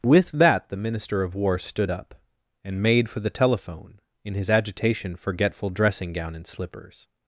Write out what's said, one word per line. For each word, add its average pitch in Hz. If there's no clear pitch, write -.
With 139
that 147
the 98
Minister 107
of 92
War 98
stood 98
up -
and 95
made 117
for -
the 104
telephone, 104
in 101
his 98
agitation 107
forgetful 98
dressing 95
gown 85
and 82
slippers. -